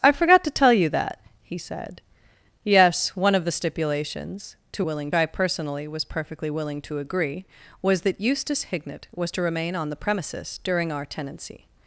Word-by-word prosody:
"I 275 - +10
forgot 340 +5 +7
to 305 - -1
tell 265 -3 +7
you 180 -8 +4
that," - - -2 0.2
he - - -8
said. - - -10 0.6
"Yes, 185 -4 +6
one 195 +1 +4
of 185 -3 +1
the 170 - 0
stipulations, 160 +3 -4 0.2
to 195 - -3
willing 150 -4 -4
I 165 -2 +4
personally 160 -4 -3
was 155 0 -4
perfectly 155 -1 -6
willing 150 -1 -5
to 150 -1 -6
agree, 165 +3 -3 0.3
was 190 -2 +2
that 195 -1 -1
Eustace 275 +5 0
Hignett 170 -5 -8
was 175 -1 -3
to 185 - -4
remain 170 +1 -2
on 160 -4 -3
the 150 - -7
premises 190 +2 -4
during 170 -4 -1
our 145 0 -6
tenancy. 140 -2 -10
170 Hz, 175 wpm, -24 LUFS, 150-190 Hz, 0.6 s, I